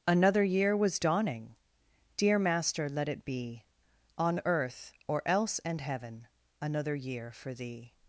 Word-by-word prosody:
Another 190 Hz, +4 st, +6 dB
year 195 Hz, +1 st, +3 dB
was 205 Hz, -3 st, +3 dB
dawning! 155 Hz, -, 0 dB, 0.6 s
Dear 205 Hz, 0 st, +5 dB
Master, 170 Hz, -4 st, +1 dB
let 145 Hz, +1 st, -2 dB
it 145 Hz, -, -5 dB
be 120 Hz, -4 st, -7 dB, 0.5 s
On 170 Hz, +1 st, +1 dB
earth, 150 Hz, -8 st, -1 dB
or 150 Hz, 0 st, 0 dB
else 200 Hz, +4 st, +2 dB
and 165 Hz, -2 st, -4 dB
heaven, 120 Hz, -4 st, -7 dB, 0.3 s
Another 150 Hz, 0 st, -2 dB
year 125 Hz, -4 st, -7 dB
for 130 Hz, +3 st, -10 dB
Thee! 120 Hz, -1 st, -11 dB
150 Hz, 140 wpm, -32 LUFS, 125-180 Hz, 0.6 s, Another